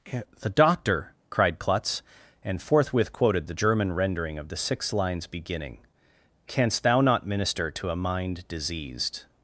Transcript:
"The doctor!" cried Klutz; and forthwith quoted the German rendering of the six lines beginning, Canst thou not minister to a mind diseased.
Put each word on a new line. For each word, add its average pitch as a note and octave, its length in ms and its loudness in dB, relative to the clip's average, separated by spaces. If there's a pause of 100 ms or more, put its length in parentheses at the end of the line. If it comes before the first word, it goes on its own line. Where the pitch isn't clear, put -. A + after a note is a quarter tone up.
"The - 440 -8
doctor!" D3 640 2 (160)
cried F2+ 300 2
Klutz; - 420 -2 (420)
and F#2 180 -4
forthwith C3+ 500 2
quoted F#2+ 360 2
the E2+ 60 -8
German G#2+ 400 2
rendering E2+ 460 -2
of D2+ 100 -10
the E2 80 -8
six - 380 -4
lines F2+ 320 -2
beginning, D#2+ 540 -8 (680)
Canst - 340 0
thou A#2+ 180 4
not C3 260 4
minister G2+ 440 -2
to F2 200 -6
a E2 60 -2
mind F#2 520 -4
diseased. D2+ 800 -6 (180)